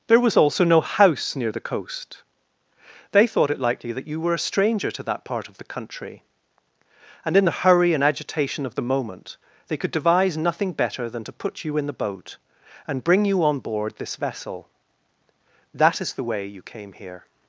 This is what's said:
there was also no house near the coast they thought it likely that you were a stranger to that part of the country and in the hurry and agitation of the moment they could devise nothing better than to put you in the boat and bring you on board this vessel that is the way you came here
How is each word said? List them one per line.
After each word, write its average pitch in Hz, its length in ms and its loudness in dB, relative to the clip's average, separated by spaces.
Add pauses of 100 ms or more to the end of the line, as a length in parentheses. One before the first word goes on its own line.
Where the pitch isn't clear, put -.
there 233 120 8
was 240 180 4
also 160 260 4
no 170 180 6
house - 540 2
near 120 160 -2
the 117 80 -6
coast - 580 -8 (920)
they 208 160 6
thought 160 240 2
it - 80 -4
likely 120 320 -2
that 117 160 -8
you 151 120 -6
were 170 140 0
a 165 60 -2
stranger 202 520 -2
to - 120 -10
that 104 200 -6
part 117 240 -6
of 101 100 -20
the - 60 -14
country 104 580 -12 (1000)
and 160 140 2
in 196 80 6
the 175 220 0
hurry 175 280 6
and 139 100 2
agitation 143 600 -2
of 120 100 -6
the 131 60 -2
moment 120 540 -4 (320)
they 156 100 -4
could - 140 -4
devise 170 460 2
nothing 175 340 -2
better 120 380 -2
than 113 140 -6
to 120 80 -10
put - 320 -8
you 151 140 -2
in 143 80 -2
the 143 80 -6
boat 101 440 -6 (500)
and 131 160 -4
bring 190 220 4
you 196 180 2
on 147 160 2
board 107 380 -4
this - 180 -8
vessel 110 520 -8 (1040)
that 156 280 2
is - 120 -6
the 131 100 -6
way 107 220 -4
you 101 160 -12
came 101 320 -14
here 90 320 -14 (220)